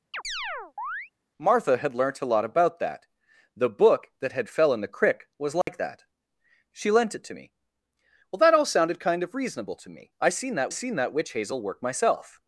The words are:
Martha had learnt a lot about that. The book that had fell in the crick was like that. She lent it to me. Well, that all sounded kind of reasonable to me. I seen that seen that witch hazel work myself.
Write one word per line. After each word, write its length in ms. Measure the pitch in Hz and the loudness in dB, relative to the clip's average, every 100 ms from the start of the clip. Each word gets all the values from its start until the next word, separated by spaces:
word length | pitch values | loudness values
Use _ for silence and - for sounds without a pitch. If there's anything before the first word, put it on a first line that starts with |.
| _ - - 1077 932 571 359 - 1047 1077 1077 _ _ _ | _ -12 -10 -8 -8 -8 -10 -10 -8 -8 -12 _ _ _
Martha 400 | 165 240 - 123 | 2 2 2 0
had 180 | 147 | 0
learnt 260 | 120 135 135 | -2 -2 -2
a 40 | |
lot 200 | 131 110 | 0 0
about 340 | 110 160 175 - | 2 2 2 0
that. 280 | 85 71 _ _ _ _ _ - | -6 -6 _ _ _ _ _ -2
The 120 | 120 | -2
book 380 | - 214 143 - _ | 6 6 6 -2 _
that 100 | 131 | -6
had 180 | 127 113 | -6 -4
fell 240 | - 156 | 2 2
in 80 | 117 | 2
the 60 | 101 | -4
crick 420 | - 202 - - _ | 0 0 0 -10 _
was 180 | 143 | -4
like 220 | 160 - - | -2 -4 -4
that. 260 | 82 - _ _ _ _ _ _ _ | -8 -8 _ _ _ _ _ _ _
She 200 | - 214 | -6 2
lent 240 | 220 233 | 2 2
it 80 | - | -8
to 100 | - | -12
me. 200 | - - _ _ _ _ _ _ _ _ | -16 -18 _ _ _ _ _ _ _ _
Well, 60 | 196 | 4
that 140 | 330 | 6
all 120 | 320 294 | 6 4
sounded 340 | 180 165 165 | 2 2 0
kind 240 | 185 175 | -2 -2
of 120 | 175 262 | -4 -4
reasonable 400 | 247 131 98 87 | -6 -6 -10 -12
to 120 | 95 | -14
me. 220 | 78 - _ | -20 -20 _
I 100 | 165 | 0
seen 260 | 185 262 180 | 0 -4 -4
that 180 | 127 | -4
seen 280 | - 254 185 | -4 -6 -2
that 180 | 123 | -2
witch 180 | 135 160 | -2 -2
hazel 300 | 117 104 135 | -4 -4 -4
work 200 | 101 87 | -6 -6
myself. 580 | 123 131 226 - - - | -6 0 0 0 -6 -20